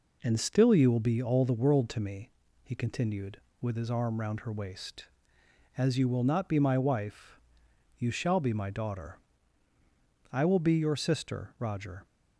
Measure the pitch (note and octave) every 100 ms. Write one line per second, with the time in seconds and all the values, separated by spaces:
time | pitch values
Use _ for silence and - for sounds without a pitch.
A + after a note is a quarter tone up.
0 | _ _ B2 A2 - - A#3+ G3 B2+ A#2
1 | A2+ A#2 A#2+ B2+ B2+ A2+ C#3 C#3+ A#2 -
2 | G2 G2 A2+ _ _ _ _ B2 A#2+ -
3 | A2+ G#2 G2 G#2 _ _ B2 A2+ A2+ A#2
4 | A#2+ A2 G#2+ G#2+ A#2 G#2+ G2 G2 - -
5 | - _ _ _ _ _ _ - C3 B2+
6 | B2+ B2 B2 E3 F#3+ D3+ C#3 C3 C3+ A#2
7 | G#2 - - - _ _ _ _ _ _
8 | A#2+ - F3 F#3+ C3 G#2+ G2 G#2 A2 F#2+
9 | D2+ - _ _ _ _ _ _ _ _
10 | _ _ _ B2+ E3 F#3+ D#3+ E3 D3+ D3
11 | - D3+ - G2 G2 _ A2+ G2+ G2 F2+
12 | - _ _